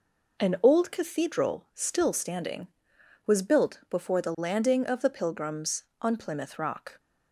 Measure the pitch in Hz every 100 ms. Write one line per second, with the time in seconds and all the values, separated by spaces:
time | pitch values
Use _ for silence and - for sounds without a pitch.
0 | _ _ _ _ 190 185 247 320 349 -
1 | - - 330 - 120 - _ - - -
2 | 311 - - 180 165 - 180 _ _ _
3 | _ _ - 208 190 302 170 - _ 180
4 | - 185 170 160 170 208 233 254 247 226
5 | - - 165 160 156 156 156 - _ _
6 | 226 226 - 147 135 - 151 - - -
7 | _ _ _